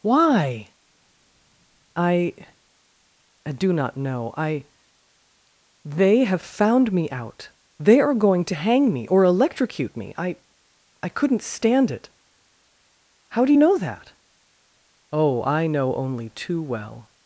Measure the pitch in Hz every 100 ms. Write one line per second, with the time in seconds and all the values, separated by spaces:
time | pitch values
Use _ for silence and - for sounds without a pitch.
0 | 208 269 330 240 143 117 104 _ _ _
1 | _ _ _ _ _ _ _ _ _ 175
2 | 175 175 175 - - _ _ _ _ _
3 | _ _ _ _ 151 131 190 165 127 139
4 | 139 127 117 - 156 151 - _ _ _
5 | _ _ _ _ _ _ _ _ 151 151
6 | 190 226 233 185 - - 214 254 240 185
7 | 156 127 113 - - _ _ _ 151 254
8 | 294 247 208 180 170 151 185 254 277 139
9 | 110 190 185 180 269 - 254 - 117 120
10 | 101 101 180 - _ _ _ _ _ _
11 | 180 - 285 240 - - 220 262 233 120
12 | - _ _ _ _ _ _ _ _ _
13 | _ _ _ 220 262 294 311 381 160 101
14 | - _ _ _ _ _ _ _ _ _
15 | _ 151 151 123 131 151 165 147 131 -
16 | 131 123 113 - - 170 151 113 107 117
17 | 110 _